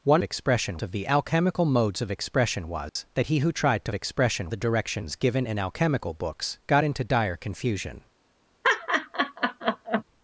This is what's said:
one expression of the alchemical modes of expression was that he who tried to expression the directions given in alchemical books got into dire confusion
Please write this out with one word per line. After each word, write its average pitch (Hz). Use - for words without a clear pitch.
one 156
expression 113
of 90
the 98
alchemical 165
modes 120
of 101
expression 101
was 78
that 127
he 156
who 151
tried 127
to 107
expression 101
the 80
directions 110
given 127
in 107
alchemical 123
books -
got 143
into 143
dire 107
confusion 104